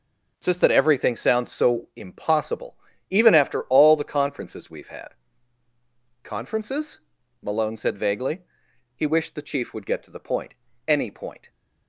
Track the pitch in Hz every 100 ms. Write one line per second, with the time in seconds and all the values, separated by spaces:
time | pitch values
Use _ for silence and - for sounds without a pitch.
0 | _ _ _ _ - 180 156 117 139 139
1 | 131 117 139 123 120 - 127 120 - -
2 | 95 - - 156 - 107 62 _ _ _
3 | _ 190 233 165 139 135 - 131 151 156
4 | 139 147 143 139 90 90 - 78 - 80
5 | 50 _ _ _ _ _ _ _ _ _
6 | _ _ - 107 127 220 214 277 302 -
7 | _ _ _ _ 101 107 110 113 123 101
8 | 104 104 131 180 _ _ _ _ _ _
9 | 151 160 156 - - 139 117 110 101 95
10 | - 82 - 120 71 _ _ _ - 147
11 | 117 - 92 - - _ _ _